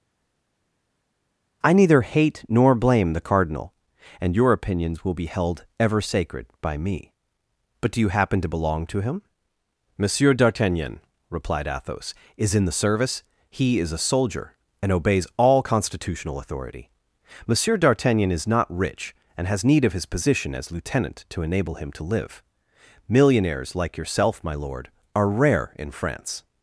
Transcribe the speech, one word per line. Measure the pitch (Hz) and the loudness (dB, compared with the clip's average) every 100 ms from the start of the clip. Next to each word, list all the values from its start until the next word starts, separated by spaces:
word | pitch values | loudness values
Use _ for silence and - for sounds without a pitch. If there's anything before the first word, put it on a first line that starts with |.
| _ _ _ _ _ _ _ _ _ _ _ _ _ _ _ _ | _ _ _ _ _ _ _ _ _ _ _ _ _ _ _ _
I | 151 | 4
neither | 190 185 147 | 6 6 6
hate | - 156 156 - - | 4 2 2 0 0
nor | 110 131 | 4 6
blame | 120 123 120 87 | 4 4 4 2
the | 80 | -2
cardinal, | - 98 85 76 - _ _ _ - - | 0 2 2 -4 -10 _ _ _ -20 -4
and | 90 | -2
your | 92 127 | 2 2
opinions | 107 - 87 82 82 | 2 0 -2 -2 -4
will | 95 | -4
be | 87 82 | -4 -6
held | 98 87 85 - - | -2 -2 -4 -12 -2
ever | 113 107 | 0 0
sacred | - 104 85 65 55 _ | -2 -2 -2 -8 -14 _
by | 80 73 | -6 -4
me. | 90 95 - _ _ _ _ _ _ _ | -4 -6 -10 _ _ _ _ _ _ _
But | 110 | -4
do | 120 | 0
you | 107 | 0
happen | 104 95 98 | 2 0 0
to | 85 | -2
belong | 82 80 78 80 | -2 -2 -2 -4
to | 101 | -4
him?" | 107 180 _ _ _ _ _ _ _ - | -4 -6 _ _ _ _ _ _ _ -4
"Monsieur | 101 - 139 | -4 2 2
d'Artagnan," | 131 120 - 104 85 67 50 _ _ _ | 4 2 4 0 0 -4 -10 _ _ _
replied | 82 - 78 71 | -10 -4 -4 -4
Athos, | 67 - - - - _ - | -8 -8 -10 -12 -16 _ -4
"is | 107 104 | 0 2
in | 92 | 2
the | |
service; | - 104 107 131 - _ _ _ | 0 0 2 -2 -4 _ _ _
he | - 131 113 | -2 0 2
is | 85 | -2
a | 82 | -4
soldier | - 131 127 - - _ _ _ | -2 0 -2 -4 -12 _ _ _
and | 98 | 0
obeys | 90 80 98 85 - | 0 2 0 0 2
all | 123 135 | 4 4
constitutional | - 110 - 92 - 80 82 69 | 2 -2 -2 -8 -8 -8 -8 -10
authority. | - 71 64 64 - _ _ _ _ - | -10 -10 -10 -14 -20 _ _ _ _ -14
Monsieur | - 113 - | -2 0 0
d'Artagnan | 220 160 113 127 110 95 | 4 4 4 2 2 2
is | 85 107 | 0 0
not | 117 - | 0 0
rich | 90 92 - - _ _ - | -2 -4 -4 -16 _ _ -8
and | 90 | -4
has | 101 | 0
need | 120 151 | 4 4
of | 113 | 2
his | 90 | -2
position | - 90 143 135 78 | -6 -2 0 0 -4
as | 65 - | -8 -8
lieutenant | 85 - 135 80 - - | -10 -4 -4 -4 -8 -12
to | - | -6
enable | 80 95 85 | -2 -2 -2
him | 76 71 | -6 -10
to | - | -10
live. | 80 107 - - _ _ _ _ - _ - | -4 -4 -6 -14 _ _ _ _ -20 _ 0
Millionaires | 117 143 120 90 69 65 | 6 6 6 2 -4 -6
like | 90 85 - | -6 -6 -6
yourself, | 76 - 104 - | -6 0 0 -2
my | 85 | -8
lord, | 73 71 64 - _ _ | -6 -8 -10 -14 _ _
are | 104 101 | 0 0
rare | 104 147 95 53 | 4 4 2 -2
in | - 73 | -10 -12
France." | - 85 57 - - _ _ | -6 -6 -6 -12 -14 _ _